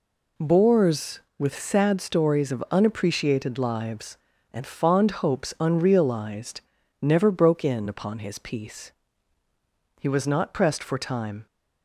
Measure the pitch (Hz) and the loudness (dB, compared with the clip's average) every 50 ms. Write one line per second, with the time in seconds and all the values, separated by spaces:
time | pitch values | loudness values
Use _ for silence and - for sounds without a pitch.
0 | _ _ _ _ _ _ _ _ 165 143 170 185 208 233 233 226 202 170 156 143 | _ _ _ _ _ _ _ _ 0 2 4 6 6 6 6 6 4 4 2 0
1 | - - - - _ _ _ _ 143 139 - - - - - 202 202 202 202 185 | -6 -12 -14 -16 _ _ _ _ -4 -4 -4 -6 -6 0 2 2 2 2 0 -2
2 | - - - 170 156 151 147 147 143 123 131 117 - _ 156 185 214 226 - - | -4 -2 0 0 2 2 2 0 0 -2 -4 -6 -4 _ 2 2 2 2 2 0
3 | - 175 160 - - 147 139 131 - 135 120 131 131 120 113 110 110 113 113 107 | 0 0 0 0 0 0 0 0 0 -4 -4 -2 -2 -2 -2 -4 -4 -6 -8 -10
4 | - - - _ _ _ _ _ _ _ - 117 139 - - - 165 165 180 190 | -12 -18 -20 _ _ _ _ _ _ _ -12 -12 -12 -12 -6 0 2 4 4 4
5 | 214 214 - - - 156 131 131 - - - _ 160 165 170 165 165 190 196 185 | 4 2 0 0 -2 -2 -2 -2 -6 -14 -6 _ 0 0 2 2 4 4 4 4
6 | 156 127 117 110 107 107 104 104 113 - - - _ _ _ _ _ _ _ _ | 4 2 0 -4 -6 -6 -8 -10 -12 -12 -16 -18 _ _ _ _ _ _ _ _
7 | - 143 156 170 208 214 185 - 170 165 170 - - 143 123 113 104 101 101 - | 0 2 2 4 4 2 4 4 4 4 4 2 -2 -2 -2 -2 -4 -6 -8 -8
8 | - 104 107 110 107 104 104 - _ - - 110 107 101 - - - - _ _ | -10 -10 -10 -8 -10 -12 -12 -14 _ -10 -10 -10 -10 -12 -16 -18 -20 -20 _ _
9 | _ _ _ _ _ _ _ _ _ _ _ _ _ _ _ _ _ _ _ _ | _ _ _ _ _ _ _ _ _ _ _ _ _ _ _ _ _ _ _ _
10 | - 143 135 139 127 143 143 156 190 - - - 196 160 143 - - - 139 127 | -4 -2 -2 -2 -2 0 -2 -2 -2 -4 -2 0 0 0 0 -2 -8 -8 -8 -8
11 | - - 131 120 113 107 104 104 110 _ _ _ _ _ _ _ | -6 -6 -6 -6 -6 -8 -10 -12 -14 _ _ _ _ _ _ _